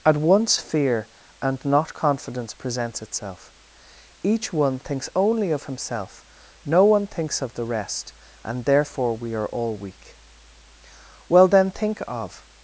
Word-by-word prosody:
At 155 -1 +5
once 190 +9 +5
fear, 125 -8 -1 0.3
and 135 -1 -2
not 145 +3 +2
confidence, 125 -6 -2
presents 120 -3 -5
itself; 100 -4 -8 0.7
each 220 +5 0
one 140 -6 +1
thinks 135 0 -6
only 205 0 +2
of 150 -2 -2
himself, 120 -7 -7 0.4
no 175 +7 +6
one 210 -1 +5
thinks 165 -6 -3
of 130 -4 -6
the 120 - -5
rest, 110 -4 -5 0.3
and 120 +1 -6
therefore 140 -4 +2
we 115 0 -7
are 105 -1 -2
all 115 -2 -4
weak!" 100 -1 -15 1.1
"Well 180 +2 +9
then, 190 0 +5
think 215 +2 -4
of 110 -7 -9
135 Hz, 140 wpm, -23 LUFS, 115-175 Hz, 1.1 s, Well